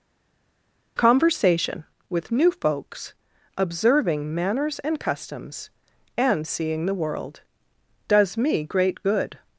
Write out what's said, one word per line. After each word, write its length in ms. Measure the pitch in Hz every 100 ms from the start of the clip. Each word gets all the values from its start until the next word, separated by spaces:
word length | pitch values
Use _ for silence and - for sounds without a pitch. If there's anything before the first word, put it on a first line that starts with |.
| _ _ _ _ _ _ _ _ _ -
Conversation 840 | 233 262 330 - 190 170 - - - _ _
with 220 | 175 -
new 180 | 233 339
folks, 640 | - 156 143 - - - _ _ _ _
observing 800 | - 185 170 226 285 208 151 147
manners 460 | 165 180 247 302 294
and 200 | 294 311
customs, 720 | - 147 - 131 123 - - _ _ _ _ -
and 300 | 262 170 156
seeing 400 | - 160 156 175
the 100 | 196
world, 440 | 156 151 - - _ _ _ _ _ _ -
does 280 | 208 196
me 280 | 220 277 175
great 400 | 151 190 185 185
good. 360 | 190 208 123 - _